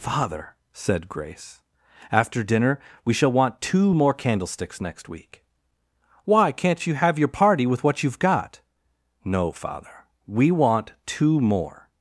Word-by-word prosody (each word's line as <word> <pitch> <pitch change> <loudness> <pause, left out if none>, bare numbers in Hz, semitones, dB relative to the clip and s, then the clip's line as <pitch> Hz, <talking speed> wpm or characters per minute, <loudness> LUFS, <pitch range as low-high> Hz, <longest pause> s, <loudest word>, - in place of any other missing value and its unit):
"Father," - - -5 0.2
said - - -3
Grace, - - -13 0.5
after 115 +2 +1
dinner, 120 +6 +1 0.3
"we 120 - +2
shall 130 +5 +3
want 130 -2 +1
two 190 0 +2
more 145 -4 +3
candlesticks 115 -10 -4
next - - -10
week." - - -17 0.8
"Why, 210 0 +4
can't 180 -1 -1
you 160 - -1
have 170 +1 +1
your 145 - +3
party 195 -5 +3
with 125 -1 -1
what 145 0 +1
you've 130 -3 -3
got?" 185 +1 0 0.6
"No, 90 -3 -1
father, - - -12 0.2
we 120 - +3
want 125 -10 +1
two 155 0 +1
more." 100 -7 -2
140 Hz, 145 wpm, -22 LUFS, 115-165 Hz, 0.8 s, Why